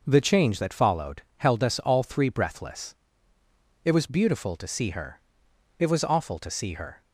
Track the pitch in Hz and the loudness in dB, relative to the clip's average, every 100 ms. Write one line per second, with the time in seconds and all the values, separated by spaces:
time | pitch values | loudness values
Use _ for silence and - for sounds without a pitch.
0 | - 143 - 196 139 98 95 - 113 85 | 4 4 6 4 4 0 -6 2 2 2
1 | 71 71 _ _ 139 113 123 - - 131 | -6 -12 _ _ 0 2 0 -2 2 0
2 | 127 - 135 110 90 - - - - _ | 0 0 0 0 -4 -4 -14 -12 -16 _
3 | _ _ _ _ _ _ _ _ 165 165 | _ _ _ _ _ _ _ _ 2 2
4 | - 139 220 139 101 85 95 - 110 80 | 2 0 2 0 -4 -6 -8 -4 -4 -4
5 | 71 - _ _ _ _ _ _ 165 160 | -10 -14 _ _ _ _ _ _ 0 0
6 | - 160 - 82 85 - 101 82 73 - | 2 0 -2 -10 -8 -6 -6 -6 -10 -14
7 | _ | _